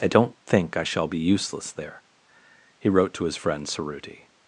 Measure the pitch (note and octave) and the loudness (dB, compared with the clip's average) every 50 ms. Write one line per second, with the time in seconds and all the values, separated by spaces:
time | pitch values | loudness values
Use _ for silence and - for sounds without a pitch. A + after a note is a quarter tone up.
0 | A2 F#2 - A2+ A#2+ A#2 - _ _ - - G2+ F2 D#2+ - E2+ D#2+ - - F#2 | 0 6 6 6 4 4 -2 _ _ 2 2 2 2 0 -4 -4 -4 -2 -2 -2
1 | D#2+ D#2 F2+ D#2+ D#2+ F2 G2 F#2+ - - - C#2+ - - - - D2+ D2+ - - | -2 -2 -2 -2 2 2 2 2 0 -6 -8 -10 -12 -12 -12 -12 -12 -12 -14 -18
2 | _ _ _ _ _ _ _ _ _ _ _ _ _ _ _ _ - G#2+ F#2+ F#2 | _ _ _ _ _ _ _ _ _ _ _ _ _ _ _ _ 0 4 4 4
3 | F#2 F2+ - - F2+ E2 - - - F2 D2+ D2 D2 C#2+ - - D#2 D2 D2 C#2 | 4 2 0 -4 -4 -4 -4 -2 -2 -2 -2 -2 -6 -8 -6 -6 -6 -8 -8 -12
4 | - - - - - _ _ _ _ | -14 -18 -20 -20 -20 _ _ _ _